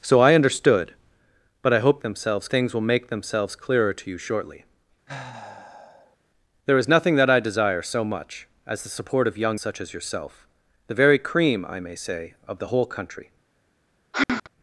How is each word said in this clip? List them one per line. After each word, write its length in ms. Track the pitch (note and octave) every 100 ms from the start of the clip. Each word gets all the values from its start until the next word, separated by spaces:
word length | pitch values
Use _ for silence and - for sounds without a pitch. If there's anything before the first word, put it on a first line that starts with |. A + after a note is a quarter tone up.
"So 180 | - B2+
I 140 | C3
understood, 600 | D#3+ C3+ - D3 G2+ E2 - _ _ _ _ _ _
but 120 | C3
I 60 | A#2
hope 220 | B2+ C#3
themselves 480 | A#2 G2 A2+ G#2 -
things 240 | C3 B2
will 80 | A#2
make 260 | A2 A#2+ -
themselves 480 | G#2+ - G#2+ G2+ -
clearer 380 | - B2+ G#2
to 160 | F#2+ -
you 80 | F2+
shortly. 480 | - G#2+ D2+ D2 _ _ _ _ _ C3+ B2+ A#2 G#2+ - - - - - _ _ _ _ _ _ -
There 120 | C3+
is 100 | A#2+
nothing 280 | E3 F3 D3
that 140 | C3
I 100 | B2+
desire 420 | A2 G#2 G#2 F2+
so 220 | - A#2+
much 420 | G#2+ F#2+ - - - _ -
as 160 | A2
the 60 | -
support 380 | - G2+ C3 A#2
of 120 | G#2
young 220 | A2
such 260 | G#2+ A2 -
as 120 | F#2
yourself, 540 | E2+ - G2 D2 _ _ _ _ _ _
the 80 |
very 240 | A2+ C#3 C#3+
cream, 460 | - E3+ D#3+ A2 F2
I 100 | F#2
may 160 | F2
say, 400 | F2 - F2 E2 _ -
of 120 | G2+
the 80 | G2
whole 180 | B2
country. 460 | A#2+ - F#2 - - _ _ _ _ _ _ _ _ - C#4+ A#3 - _